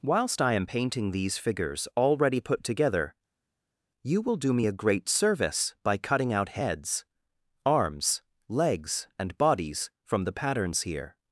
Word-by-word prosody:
Whilst 240 +3 +2
I 125 -2 +4
am 100 -4 +1
painting 120 0 -2
these 95 0 -1
figures 70 - -2
already 135 0 +4
put - - -2
together, - - 0 0.9
you 185 - +1
will 235 -1 0
do 135 -6 0
me 120 -3 +3
a 105 - +1
great 95 0 0
service 210 -1 +3
by 100 -1 +2
cutting 130 +2 0
out 100 -2 0
heads, - - -2 0.6
arms, 75 -1 +3 0.2
legs, 75 0 0
and 95 -1 -6
bodies 130 - +1
from - - 0
the 90 - -3
patterns 115 - -1
here. - - -8
120 Hz, 150 wpm, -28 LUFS, 95-140 Hz, 0.9 s, I